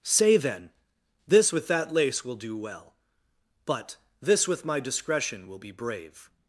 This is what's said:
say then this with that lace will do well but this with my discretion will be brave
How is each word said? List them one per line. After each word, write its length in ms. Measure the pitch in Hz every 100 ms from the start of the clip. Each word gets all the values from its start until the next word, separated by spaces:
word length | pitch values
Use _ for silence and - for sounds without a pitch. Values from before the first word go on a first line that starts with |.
say 340 | - - 214 214
then 340 | 135 92 87 _ _ _ _ _ -
this 240 | 208 214
with 160 | 165 -
that 260 | 165 160
lace 320 | 160 139 123
will 100 | 123
do 220 | 117 113 110
well 380 | 107 90 87 _ _ _ _ _ _ _
but 320 | - 127 - - _ _
this 260 | 135 202 -
with 180 | 175
my 140 | 156 147
discretion 720 | 131 - - 151 - 104 92
will 100 | 95
be 140 | 104
brave 580 | 95 117 104 80 - - _